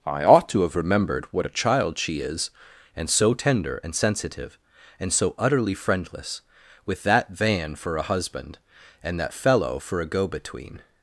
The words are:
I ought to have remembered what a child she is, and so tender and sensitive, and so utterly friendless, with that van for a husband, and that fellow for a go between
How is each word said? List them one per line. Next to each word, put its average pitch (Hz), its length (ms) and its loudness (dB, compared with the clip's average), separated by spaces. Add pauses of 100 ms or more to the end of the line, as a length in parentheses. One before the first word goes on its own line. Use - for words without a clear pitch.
I 71 180 -4
ought 127 260 8
to 98 140 2
have 82 120 -2
remembered 87 500 0
what 90 200 -4
a - 120 -8
child 113 380 0
she 76 260 -4
is, 78 280 -6 (460)
and - 120 -6
so 110 280 4
tender 95 480 0
and 85 100 -8
sensitive, 82 640 -2 (400)
and - 160 -4
so 92 240 0
utterly 117 380 2
friendless, - 640 -4 (440)
with - 180 -4
that 107 280 2
van 90 440 0
for 82 220 -6
a 76 120 -4
husband, 76 500 -4 (440)
and 85 160 -4
that 78 140 -4
fellow 95 440 2
for - 220 -4
a 82 80 -2
go 95 220 -2
between - 540 -10 (200)